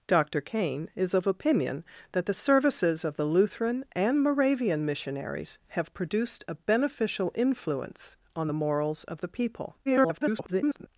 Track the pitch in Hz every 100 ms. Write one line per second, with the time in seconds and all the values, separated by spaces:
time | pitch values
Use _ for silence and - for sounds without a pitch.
0 | - 175 147 151 - 220 170 135 160 -
1 | 185 190 190 190 294 233 127 139 - -
2 | - 185 175 190 - 269 277 - 175 160
3 | 160 143 151 170 208 - 226 247 - 175
4 | 208 285 285 277 269 262 233 151 151 143
5 | 139 139 139 147 156 - _ - 160 -
6 | 170 208 233 - - 165 - 226 277 -
7 | 214 - 180 - 254 254 - 139 - -
8 | - - _ - 156 156 151 147 151 156
9 | - 165 180 - 240 - - - 269 262
10 | 262 160 294 220 - 180 294 - -